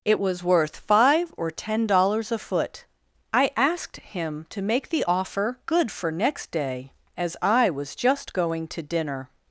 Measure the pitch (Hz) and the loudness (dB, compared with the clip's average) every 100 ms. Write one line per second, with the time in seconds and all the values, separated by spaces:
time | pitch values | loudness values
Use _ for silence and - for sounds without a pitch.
0 | 202 214 196 180 180 175 156 - - 214 | 2 2 2 -2 2 4 2 -4 2 4
1 | 254 320 349 - 165 - - 220 220 190 | 6 4 -2 -4 -6 -6 -4 -2 2 4
2 | 190 220 220 226 - 175 135 - - _ | 4 0 -2 -6 -2 -2 -2 -6 -20 _
3 | _ _ _ 226 277 - 277 349 - - | _ _ _ 0 0 2 0 0 -8 -16
4 | - 185 160 151 156 208 196 240 - 320 | -10 -6 -4 -6 -8 -6 0 -2 0 -2
5 | 220 180 190 - 208 254 - 339 262 - | 0 0 0 -2 -2 -4 0 2 2 -2
6 | 165 160 240 - - 165 135 127 135 _ | -4 0 -2 -2 -6 -2 -2 -4 -8 _
7 | _ - 175 - 190 240 220 139 143 - | _ -6 -6 -2 0 2 2 0 -8 0
8 | 240 277 - - 170 165 160 - 147 170 | 0 0 -4 -2 -2 -2 -6 -8 -4 -4
9 | 151 135 131 _ _ | -2 -6 -10 _ _